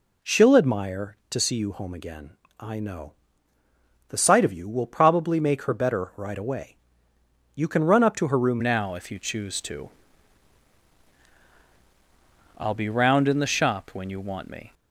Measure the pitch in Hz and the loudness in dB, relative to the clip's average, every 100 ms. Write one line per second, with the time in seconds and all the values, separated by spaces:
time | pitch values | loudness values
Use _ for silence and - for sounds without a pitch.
0 | _ _ - - 233 277 139 104 98 92 | _ _ -6 6 8 8 6 -2 -4 -6
1 | 101 - _ 123 - 120 101 98 95 87 | -8 -12 _ -4 -2 -2 -4 -6 -10 -10
2 | 85 78 73 _ _ - 107 110 104 87 | -12 -14 -16 _ _ -16 -10 -8 -8 -10
3 | 73 _ _ _ _ _ _ _ _ _ | -14 _ _ _ _ _ _ _ _ _
4 | _ - - 208 156 87 95 120 120 - | _ -2 4 4 4 -2 -8 -6 -6 4
5 | 156 170 165 165 151 139 - 113 127 107 | 4 4 0 0 0 -2 -4 -2 -2 -2
6 | 92 - 101 95 110 127 - _ _ _ | -6 -8 -8 -8 -6 -8 -10 _ _ _
7 | _ _ _ _ _ - 160 165 156 220 | _ _ _ _ _ -8 -2 0 4 6
8 | 226 220 151 131 123 120 117 117 98 90 | 4 2 0 2 2 0 0 0 -2 -8
9 | - 98 - 110 101 - - 76 - _ | -10 -10 -8 -8 -6 -10 -10 -12 -12 _
10 | _ _ _ _ _ _ _ _ _ _ | _ _ _ _ _ _ _ _ _ _
11 | _ _ _ _ _ _ _ _ _ _ | _ _ _ _ _ _ _ _ _ _
12 | _ _ _ _ _ - 107 107 107 113 | _ _ _ _ _ -8 -6 -2 -2 2
13 | 123 139 139 143 139 - 143 98 - 98 | 4 4 2 0 -2 0 0 -2 -10 -12
14 | 95 95 98 95 - 80 80 _ _ | -10 -8 -8 -10 -12 -16 -18 _ _